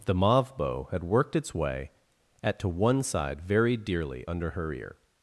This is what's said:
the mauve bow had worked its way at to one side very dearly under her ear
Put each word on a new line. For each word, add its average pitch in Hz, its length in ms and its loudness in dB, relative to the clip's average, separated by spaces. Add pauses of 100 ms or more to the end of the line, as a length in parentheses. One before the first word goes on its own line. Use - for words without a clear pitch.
the 95 100 2
mauve 117 420 4
bow 65 340 -2
had 87 120 -4
worked 110 320 2
its 156 180 -2
way 67 380 -2 (520)
at 107 160 0
to - 80 -2
one 110 360 2
side 71 380 -4
very 113 360 2
dearly 82 500 -4
under 85 240 -2
her 80 220 -4
ear 50 240 -10 (260)